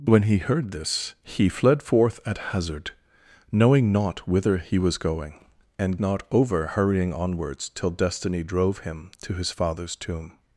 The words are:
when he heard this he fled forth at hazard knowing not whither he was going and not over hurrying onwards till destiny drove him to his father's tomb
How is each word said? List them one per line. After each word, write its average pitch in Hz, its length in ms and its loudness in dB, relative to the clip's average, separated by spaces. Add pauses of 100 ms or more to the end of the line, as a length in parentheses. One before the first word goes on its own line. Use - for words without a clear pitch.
when 110 180 6
he 107 160 4
heard 123 320 -2
this - 420 -8 (100)
he - 240 0
fled 139 360 2
forth 117 420 2
at 104 120 -6
hazard 82 540 -6 (600)
knowing 117 400 6
not 101 360 0
whither 95 300 2
he 92 220 -2
was 90 180 2
going 80 480 -6 (320)
and 92 220 -2
not 98 320 -2
over 107 360 2
hurrying 95 460 0
onwards 82 580 -6
till 92 200 -4
destiny 87 520 -2
drove 92 360 -2
him 80 320 -12 (120)
to - 100 -8
his 90 180 -4
father's 85 460 -4
tomb 80 400 -10 (200)